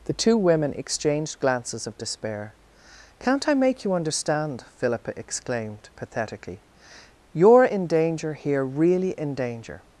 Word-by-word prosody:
The - - -3
two 230 0 +4
women 160 -8 +3
exchanged 150 +3 -2
glances 120 -4 -2
of 115 -1 -11
despair. 105 -2 -8 0.6
"Can't 265 +4 0
I 305 - +5
make 260 -1 +2
you 200 -3 -1
understand!" 155 - -2
Philippa - - -4
exclaimed 110 -4 -7
pathetically. - - -9 0.7
"You're 230 +10 +9
in 200 -7 -2
danger 160 -1 0
here 140 -1 -2
really 175 +7 +2
in 145 -5 -6
danger!" 120 -4 -8
155 Hz, 130 wpm, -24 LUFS, 125-185 Hz, 0.7 s, You're